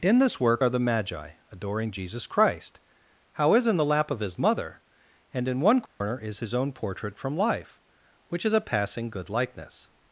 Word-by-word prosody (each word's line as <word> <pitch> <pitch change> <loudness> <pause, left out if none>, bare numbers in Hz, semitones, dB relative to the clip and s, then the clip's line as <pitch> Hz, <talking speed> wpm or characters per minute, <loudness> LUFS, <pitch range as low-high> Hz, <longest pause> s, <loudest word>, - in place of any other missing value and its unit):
In 200 +7 +6
this 260 -1 +4
work 120 +1 +4
are 125 - +5
the 125 0 0
Magi 105 -10 -1 0.2
adoring 105 +4 -4
Jesus 95 +4 -6
Christ, - - +2 0.5
how 150 +7 +4
is 240 0 +4
in 220 -6 +3
the 150 - +3
lap 150 +1 +2
of 110 - -3
His 95 -4 -4
Mother, - - 0 0.5
and 125 0 -2
in 130 0 -1
one 225 - +5
corner 110 - -5
is 105 -1 -7
his 115 +1 -5
own 130 +3 0
portrait 105 -3 -6
from 135 +2 -4
life, 205 +6 -1 0.5
which 175 +4 -4
is 220 - +2
a 220 - +5
passing 115 - -2
good 95 -4 -8
likeness. 125 +4 -4
125 Hz, 195 wpm, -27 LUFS, 105-150 Hz, 0.5 s, In